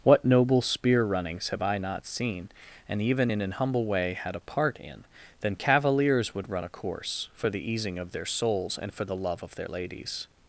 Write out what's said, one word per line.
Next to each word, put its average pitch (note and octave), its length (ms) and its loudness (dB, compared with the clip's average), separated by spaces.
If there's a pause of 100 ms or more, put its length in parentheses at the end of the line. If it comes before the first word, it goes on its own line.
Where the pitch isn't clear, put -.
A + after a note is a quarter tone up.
What C#3 220 8
noble B2+ 360 6
spear B2 420 2
runnings F2+ 460 -2
have G#2+ 120 -4
I G2+ 160 0
not F#2+ 300 -6
seen, G2+ 400 -6 (420)
and G#2 140 -2
even B2 280 2
in G#2+ 120 0
an G2 120 -2
humble B2+ 320 0
way F2+ 380 0
had F#2 140 -6
a F2 40 -8
part - 380 -2
in, D2 240 -14 (380)
then G#2 160 -2
cavaliers C#3 760 4
would G2 160 -6
run F2+ 160 -2
a F2+ 60 -8
course - 680 -8
for - 140 -2
the F#2+ 220 -4
easing G#2+ 260 -4
of F2+ 140 -8
their F2 160 -6
souls G2 540 -2
and G2+ 120 -8
for G#2+ 120 -6
the F#2+ 100 -4
love F2+ 280 -4
of F2+ 120 -14
their F2 140 -8
ladies! - 600 -8 (220)